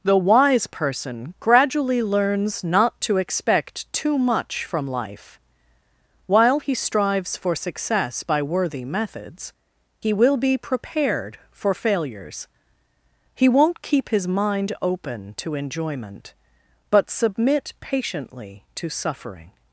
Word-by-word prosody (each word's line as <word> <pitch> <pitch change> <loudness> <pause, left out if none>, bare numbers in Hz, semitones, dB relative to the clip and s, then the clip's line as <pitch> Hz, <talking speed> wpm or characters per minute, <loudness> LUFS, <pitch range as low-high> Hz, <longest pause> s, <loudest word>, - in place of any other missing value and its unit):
The 195 0 +5
wise 235 +6 +5
person 135 0 -5
gradually 255 +1 +4
learns 200 -1 0
not 195 +7 +2
to 210 -4 +1
expect 190 - -1
too 300 -1 0
much 250 -3 0
from 160 -5 -4
life. 120 - -8 0.9
While 230 +8 +5
he 280 -2 -2
strives 200 -5 0
for 175 -3 -2
success 180 - -2
by 150 -3 0
worthy 155 -3 -2
methods, 195 - -7 0.5
he 215 - 0
will 245 +7 +4
be 265 +1 +1
prepared 280 +3 -3
for 200 -2 -1
failures. 160 - -3 0.9
He 260 - +5
won't 295 +7 +4
keep 285 -2 0
his 200 -5 0
mind 200 +2 -1
open 125 - -5
to 160 - -5
enjoyment, 140 -7 -7 0.6
but 205 -1 +5
submit 230 +6 0
patiently 130 - -6
to 165 - -6
suffering. 120 - -7
195 Hz, 120 wpm, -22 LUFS, 150-240 Hz, 0.9 s, The